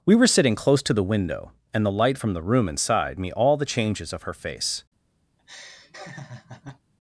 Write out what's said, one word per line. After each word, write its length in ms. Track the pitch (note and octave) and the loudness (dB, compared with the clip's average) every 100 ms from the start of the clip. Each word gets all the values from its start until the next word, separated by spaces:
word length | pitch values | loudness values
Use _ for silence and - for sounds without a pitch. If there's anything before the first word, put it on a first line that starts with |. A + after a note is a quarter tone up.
We 120 | - | 6
were 100 | A#3 | 6
sitting 300 | B3 - C3+ | 6 6 2
close 260 | G#2+ - C#3 | 2 2 2
to 120 | - | 2
the 80 | A2 | 0
window, 480 | F#2 G#2+ F2 A1 G1+ _ _ | 0 0 -2 -6 -10 _ _
and 100 | A2 | 0
the 60 | G#2+ | 0
light 260 | G2 B2 | 2 2
from 180 | C3+ A2+ | 2 -4
the 100 | F2 | -4
room 260 | E2 B2+ F#2+ | 0 0 2
inside 500 | D2 - G#2+ C#2+ C#2 | -4 0 0 0 -4
me 140 | F2+ | -8
all 240 | F#2+ B2+ D3 | 0 2 2
the 80 | |
changes 480 | C#3+ - G#2+ G2+ E2+ | -2 -2 -2 -4 -6
of 100 | F2 | -10
her 100 | - | -10
face. 520 | E2+ E2+ A#1+ - - _ _ _ _ _ _ _ - - - _ - - C#3+ C3+ B2+ _ B2 C#3 C3+ _ _ | -10 -10 -6 -6 -8 _ _ _ _ _ _ _ -20 -20 -20 _ -18 -16 -16 -16 -18 _ -18 -18 -20 _ _